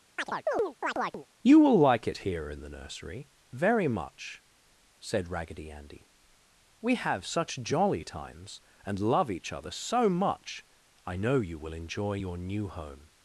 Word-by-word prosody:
"You 290 Hz, +6 st, +11 dB
will 280 Hz, -8 st, +8 dB
like 130 Hz, -, +5 dB
it -, -, -6 dB
here 80 Hz, -6 st, -4 dB
in 75 Hz, -1 st, -12 dB
the 75 Hz, -, -15 dB
nursery 70 Hz, -1 st, -13 dB, 0.2 s
very 190 Hz, -, +2 dB
much!" 105 Hz, -, -6 dB, 0.6 s
said 90 Hz, -, -4 dB
Raggedy 80 Hz, -3 st, -9 dB
Andy. 75 Hz, -1 st, -19 dB, 0.7 s
"We 245 Hz, +2 st, +2 dB
have 225 Hz, -, -3 dB
such 165 Hz, -5 st, -3 dB
jolly 115 Hz, -, 0 dB
times 90 Hz, +5 st, -14 dB, 0.2 s
and 95 Hz, 0 st, -5 dB
love 120 Hz, -, +2 dB
each -, -, -7 dB
other -, -, -11 dB
so 235 Hz, -1 st, +1 dB
much 190 Hz, +1 st, -2 dB, 0.4 s
I 90 Hz, -, -6 dB
know 120 Hz, +8 st, +1 dB
you 85 Hz, -8 st, -7 dB
will 80 Hz, +1 st, -11 dB
enjoy 100 Hz, +5 st, -5 dB
your 95 Hz, -3 st, -7 dB
new 100 Hz, +4 st, -6 dB
home!" 75 Hz, -4 st, -15 dB
100 Hz, 145 wpm, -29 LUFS, -, 0.7 s, You